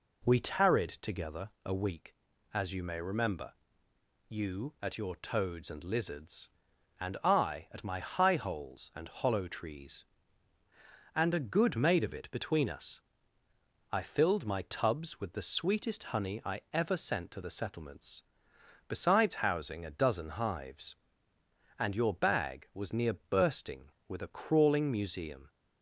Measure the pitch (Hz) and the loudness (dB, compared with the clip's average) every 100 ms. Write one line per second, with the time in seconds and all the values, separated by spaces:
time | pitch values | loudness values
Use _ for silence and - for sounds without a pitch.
0 | _ _ - 123 - - 196 127 85 - | _ _ 2 4 2 4 6 6 2 -4
1 | - 90 80 78 104 _ - 95 101 82 | -6 -4 -6 -6 -10 _ -4 0 0 -4
2 | - _ _ _ _ 107 92 95 87 85 | -14 _ _ _ _ -4 -2 -4 -4 -4
3 | 87 107 117 85 62 _ _ _ _ _ | -2 0 0 -2 -8 _ _ _ _ _
4 | _ _ _ 107 101 92 135 _ 101 - | _ _ _ -4 -4 -4 -8 _ -6 -4
5 | 98 87 - 113 95 85 80 76 85 113 | -6 -6 -2 0 0 -4 -8 -10 -4 -2
6 | 107 73 78 - - _ _ _ _ _ | -2 -8 -12 -14 -16 _ _ _ _ _
7 | 92 95 170 196 101 76 - - 104 92 | -6 -2 2 2 2 -4 -10 -10 -6 -6
8 | - - 185 165 101 78 67 65 - - | -6 4 4 4 0 -4 -8 -12 -14 -12
9 | 85 - 131 107 90 - 82 73 69 - | -12 0 2 2 -2 -8 -10 -12 -12 -16
10 | - _ _ _ _ _ _ _ - - | -16 _ _ _ _ _ _ _ -20 -20
11 | - - 170 170 113 190 233 127 143 180 | -6 0 2 2 2 4 4 4 4 4
12 | 107 76 - - - 156 117 71 - - | 2 -4 -6 -6 0 2 2 -2 -10 -12
13 | _ _ _ _ _ _ _ _ _ 98 | _ _ _ _ _ _ _ _ _ -4
14 | 87 - 165 202 113 98 92 - 113 139 | 0 4 4 4 0 -2 -4 2 2 2
15 | 160 - 92 - - - 175 208 233 - | -4 -8 -6 -4 -2 0 0 0 -2 -6
16 | - 110 95 104 - 95 _ 156 165 185 | -2 -2 -2 -4 -4 -6 _ -2 0 -2
17 | - 101 87 - 87 - 104 - 76 71 | 0 -4 -4 -8 -6 -4 -4 -6 -12 -12
18 | - - _ _ _ _ - - _ - | -14 -14 _ _ _ _ -20 -20 _ 0
19 | 165 202 220 - 104 85 78 80 80 73 | 6 6 6 2 0 0 -2 -8 -8 2
20 | 131 90 80 80 110 82 67 64 - - | 2 2 -4 -2 -2 -2 -8 -12 -12 -14
21 | _ _ _ _ _ _ _ - 110 98 | _ _ _ _ _ _ _ -4 -2 2
22 | 113 85 - 170 71 65 - 95 101 113 | 0 2 2 2 -2 -6 -14 -8 -4 0
23 | 117 95 _ 95 170 - - 67 69 _ | 0 -2 _ 4 6 2 -6 -10 -14 _
24 | _ 90 - - - 156 151 147 147 110 | _ -8 -8 -10 2 6 6 4 2 0
25 | 101 - 80 67 65 _ _ _ | -2 -4 -6 -10 -18 _ _ _